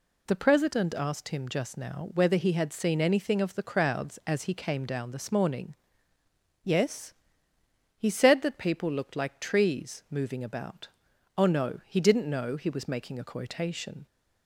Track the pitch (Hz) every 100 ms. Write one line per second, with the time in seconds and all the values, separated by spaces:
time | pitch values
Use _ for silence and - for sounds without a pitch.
0 | _ _ - 190 - 285 302 240 175 147
1 | 143 147 - 147 127 147 123 - 123 135
2 | 170 180 180 180 185 165 156 - 175 156
3 | 165 196 - 208 190 - - 196 156 127
4 | 143 - - 151 - 185 - 139 131 127
5 | 120 131 - 208 180 131 - - _ _
6 | _ _ _ _ _ _ 190 165 269 -
7 | - _ _ _ _ _ _ _ _ _
8 | 220 - 262 277 285 - 180 160 170 139
9 | 131 143 139 _ - 202 202 135 139 -
10 | _ 143 135 127 123 123 127 - - _
11 | _ _ _ - 190 151 127 - _ 190
12 | 180 220 151 139 120 143 165 135 - 123
13 | - 127 120 123 123 - 170 165 - -
14 | - _ _ _